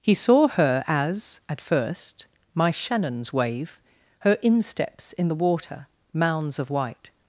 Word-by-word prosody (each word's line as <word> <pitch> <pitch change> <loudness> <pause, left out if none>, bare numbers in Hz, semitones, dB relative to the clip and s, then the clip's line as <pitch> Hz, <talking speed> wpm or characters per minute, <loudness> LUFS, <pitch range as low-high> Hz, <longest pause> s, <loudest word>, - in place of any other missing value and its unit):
He 210 - +5
saw 265 +9 +7
her 140 - +2
as 160 +8 -1
at - - -7
first, - - -3 0.3
my 170 +1 +3
Shannon's 150 - -2
wave, 125 +4 -3 0.4
Her 205 0 +4
insteps 230 -2 0
in 175 -1 -1
the 160 - -1
water, 165 -4 -2 0.2
mounds 160 -3 -1
of 140 -1 -5
white. 135 -4 -5
160 Hz, 140 wpm, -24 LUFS, 140-195 Hz, 0.4 s, saw